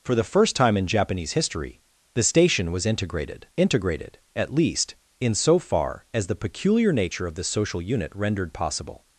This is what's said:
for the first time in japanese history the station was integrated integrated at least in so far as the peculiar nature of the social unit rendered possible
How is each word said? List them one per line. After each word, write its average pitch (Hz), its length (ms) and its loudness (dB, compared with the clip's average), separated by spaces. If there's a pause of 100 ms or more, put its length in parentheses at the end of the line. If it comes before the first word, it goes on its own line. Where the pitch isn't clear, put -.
for 127 120 0
the 113 80 2
first 214 320 2
time 113 220 4
in 95 100 0
japanese 92 460 -2
history 78 500 -4 (320)
the 120 100 0
station 131 480 2
was 92 140 -2
integrated 87 680 -4
integrated 95 640 0 (160)
at 113 200 -2
least 131 420 0 (240)
in 117 140 0
so 160 240 4
far 78 560 -2
as 107 140 -2
the 107 80 -2
peculiar 208 560 0
nature 92 340 0
of 82 100 -6
the 90 80 -6
social 101 380 -2
unit 92 340 -2
rendered 98 380 -2
possible - 500 -6 (140)